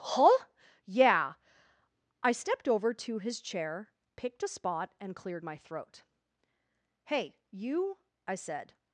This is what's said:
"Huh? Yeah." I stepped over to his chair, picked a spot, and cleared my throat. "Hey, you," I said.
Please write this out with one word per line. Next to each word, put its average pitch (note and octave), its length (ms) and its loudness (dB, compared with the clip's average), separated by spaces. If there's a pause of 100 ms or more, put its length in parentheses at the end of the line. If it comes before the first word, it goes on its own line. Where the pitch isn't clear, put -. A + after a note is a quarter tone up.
"Huh? F#4 420 6 (380)
Yeah." F#3 500 4 (880)
I B3 80 4
stepped - 360 -2
over A3+ 240 2
to A3+ 280 -8
his A3 200 -6
chair, E3+ 520 -8 (240)
picked - 260 -8
a G4+ 60 -4
spot, F3+ 520 -6
and G3 160 -10
cleared F3 300 -8
my D#3 140 -8
throat. - 460 -12 (1000)
"Hey, B3 320 -4 (160)
you," D4+ 460 -6 (280)
I F#3+ 100 -4
said. D3 400 -10 (180)